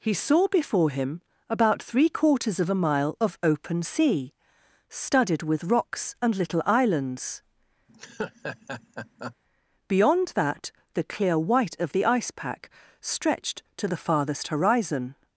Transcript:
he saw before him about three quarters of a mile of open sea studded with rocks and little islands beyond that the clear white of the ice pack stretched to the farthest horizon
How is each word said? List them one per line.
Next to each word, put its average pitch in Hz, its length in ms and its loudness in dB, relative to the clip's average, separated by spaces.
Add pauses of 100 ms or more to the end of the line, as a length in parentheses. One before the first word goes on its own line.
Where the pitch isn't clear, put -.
he 220 120 0
saw 339 320 2
before 202 420 2
him 135 320 -4 (260)
about 220 360 2
three 285 260 2
quarters 254 500 2
of 175 120 0
a 190 100 2
mile 147 400 0
of 202 220 -2
open 170 400 0
sea 170 500 0 (580)
studded 190 540 0
with 156 220 -2
rocks - 580 -2
and 233 140 2
little 170 280 -2
islands 165 800 0 (2500)
beyond 294 480 2
that 151 340 -4 (240)
the 165 80 -2
clear 180 340 0
white 196 440 0
of 170 140 -4
the 185 120 2
ice 240 240 0
pack - 400 -10 (300)
stretched - 640 -4 (140)
to 170 100 -4
the 175 80 -2
farthest 147 540 -2
horizon 156 680 0 (220)